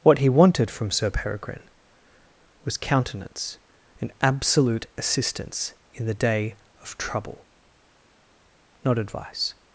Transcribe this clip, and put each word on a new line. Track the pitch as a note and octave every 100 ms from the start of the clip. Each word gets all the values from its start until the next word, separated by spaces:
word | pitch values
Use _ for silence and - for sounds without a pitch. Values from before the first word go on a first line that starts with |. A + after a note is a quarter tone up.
What | D#3 C3
he | C3+
wanted | C3 F#3 F3 A2+
from | - G#2+
Sir | - G#2+
Peregrine | - G#2+ G#2 - - - _ _ _ _ _ _ _ _ _
was | -
countenance | - - C#3 B2 G#2 - - - - _ _ _ -
and | A#2 -
absolute | C3+ C3+ - - B2+ A2+ - -
assistance | - - - - - - - - _
in | - A2+
the |
day | G#2+ A#2 A2 G#2+ - _ _
of | - -
trouble, | - A2 G#2 - - _ _ _ _ _ _ _ _ _ _ _ _ _
not | C3+ A#2
advice. | G2+ - - - - - _